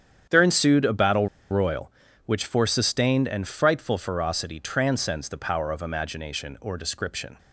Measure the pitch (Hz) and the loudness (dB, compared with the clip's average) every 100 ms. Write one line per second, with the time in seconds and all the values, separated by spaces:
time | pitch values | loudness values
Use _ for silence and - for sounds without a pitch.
0 | _ _ _ 165 180 - 147 143 135 101 | _ _ _ 6 6 4 4 4 4 2
1 | 98 104 104 _ _ 98 92 73 - _ | 2 4 0 _ _ 0 0 -2 -8 _
2 | _ _ - 110 - 120 110 - - - | _ _ -4 -2 0 0 2 0 -2 0
3 | 123 131 135 101 92 - 156 160 - 101 | 2 2 0 -2 -6 2 2 2 -2 -2
4 | - 87 82 85 85 82 - 131 135 123 | -2 -2 -2 -4 -6 -10 -4 0 0 0
5 | - 78 71 76 - 85 78 78 85 80 | -2 -6 -8 -10 -4 -2 -2 -4 -4 -4
6 | 78 80 78 71 73 67 107 90 85 - | -6 -8 -8 -8 -10 -10 -8 -8 -8 -6
7 | 87 - - - _ | -8 -8 -12 -18 _